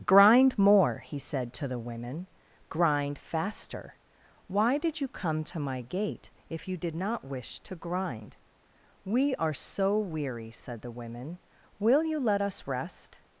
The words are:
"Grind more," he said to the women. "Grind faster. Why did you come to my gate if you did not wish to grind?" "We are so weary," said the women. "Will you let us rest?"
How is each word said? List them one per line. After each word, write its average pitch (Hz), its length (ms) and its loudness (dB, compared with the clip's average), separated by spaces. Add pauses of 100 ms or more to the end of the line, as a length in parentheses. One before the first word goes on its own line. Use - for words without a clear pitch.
"Grind 226 520 8
more," 196 420 6
he - 200 -8
said 127 340 -4
to 147 140 -4
the 123 120 -4
women. 120 480 -8 (420)
"Grind 147 480 0
faster. - 800 -6 (520)
Why 214 300 2
did 302 220 -2
you 269 80 -2
come 156 380 -2
to - 140 -6
my 135 220 -4
gate 170 500 -4 (180)
if 160 180 -8
you 185 80 -4
did 160 200 -6
not 196 280 -4
wish 135 380 -8
to - 140 -10
grind?" 165 600 -6 (680)
"We 262 300 2
are 156 180 0
so 196 440 0
weary," 143 540 -4
said 117 300 -8
the 123 100 -8
women. 120 480 -8 (400)
"Will 247 240 4
you 311 160 -2
let 208 220 2
us 202 260 -4
rest?" 139 520 -6 (220)